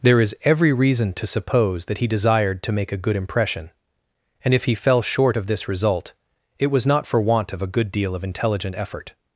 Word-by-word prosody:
There 125 -2 +7
is 105 -2 +1
every 155 0 +5
reason 125 -6 +2
to 95 +4 -5
suppose 100 -8 0
that 105 +2 -5
he 120 - 0
desired 110 -3 +1
to - - -2
make 100 -3 -3
a 100 -2 -6
good 110 +1 0
impression; 95 -4 -2 0.7
and 130 - +1
if 130 - +3
he 120 - +2
fell 125 +2 +2
short 125 +2 +2
of 105 - -3
this 105 0 -3
result, 95 -2 -1 0.4
it 140 +1 0
was 135 -2 +2
not 145 +1 +3
for 115 - +1
want 110 -1 0
of 95 - -8
a 95 - -4
good 105 +1 -1
deal 100 -2 -2
of 90 - -8
intelligent 95 0 -3
effort. - - -9
110 Hz, 220 wpm, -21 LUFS, 95-120 Hz, 0.7 s, There